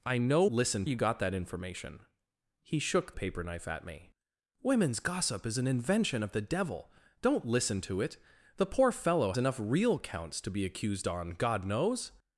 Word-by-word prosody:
"I 125 0 +1
know 140 +9 +5
listen 120 -5 +2
you 135 - -1
got 115 -1 +1
that 95 -1 0
information." 90 -1 -8 0.6
He 155 - -2
shook 175 +5 +1
paper 95 -2 -5
knife 85 0 -8
at - - -6
me. - - -15 0.5
"Women's 195 - +3
gossip 180 +3 0
is 115 +2 -2
an 130 - +1
invention 135 - +2
of 105 - -4
the 110 - 0
devil! 105 - -3 0.3
Don't - - +2
listen 115 -4 +2
to - - -3
it! - - -2 0.4
The 195 - +2
poor 255 +5 +5
fellow 170 -4 +2
enough 130 0 +1
real 160 - +3
counts 85 -3 -7
to - - -6
be 100 0 -2
accused 100 +1 -3
on, 85 0 -3
God 105 +2 -1
knows!" 235 - 0
120 Hz, 180 wpm, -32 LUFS, 95-160 Hz, 0.6 s, know